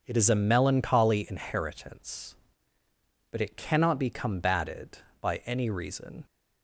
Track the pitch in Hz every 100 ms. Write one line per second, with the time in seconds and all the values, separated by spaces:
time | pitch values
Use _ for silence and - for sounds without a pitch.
0 | - 117 107 104 104 120 135 135 - 120
1 | 110 104 - - - 101 78 - - -
2 | - - - - _ _ _ _ _ _
3 | _ _ _ 113 104 - - 156 165 139
4 | 127 - 117 95 92 92 78 - - -
5 | - _ 98 85 - 123 120 95 87 -
6 | - 120 - _ _ _